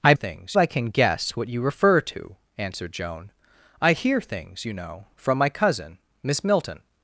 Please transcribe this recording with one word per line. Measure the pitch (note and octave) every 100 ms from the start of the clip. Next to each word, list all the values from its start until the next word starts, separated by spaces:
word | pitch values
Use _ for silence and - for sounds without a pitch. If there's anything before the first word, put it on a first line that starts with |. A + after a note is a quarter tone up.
"I | C#3+
things | D3+ G2+ F2 F#2+ G3+
I | E3+
can | C#3 A#2
guess | A#2+ A2+ E2 -
what | - A2+
you | A#2+
refer | C3 - G3 F3
to," | - - E2 F2 _ -
answered | G2 - F2
Joan. | - E2+ E2 G2 _ _ _ _ _
"I | D#3+
hear | E3 B3+ C4+
things, | - F#2+ D#2+ G2
you | A2+
know, | G2 E2+ E2+ - _
from | - C3
my | C#3
cousin, | - G#3 F#2+ D#2 F2+ _ _
Miss | B2+ C#3+
Milton." | G3 G3+ - D#2+ _ _